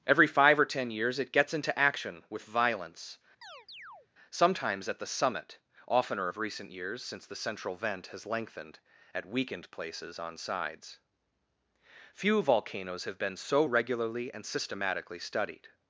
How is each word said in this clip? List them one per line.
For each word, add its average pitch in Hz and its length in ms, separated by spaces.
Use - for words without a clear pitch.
Every 139 180
five 147 340
or 143 60
ten 131 240
years 117 300
it 127 120
gets 147 220
into 156 240
action 110 520
with 107 140
violence, 107 760
sometimes 113 560
at 104 100
the 104 80
summit, - 520
oftener 110 420
of 90 120
recent 107 320
years 92 320
since - 240
the 98 100
central 104 380
vent 95 340
has 98 160
lengthened, 104 540
at 90 160
weakened 107 440
places 82 480
on 82 180
sides. 82 600
Few 208 280
volcanoes 101 640
have 98 120
been 95 180
so 143 280
regularly 120 720
and 107 120
systematically 92 760
studied. 92 500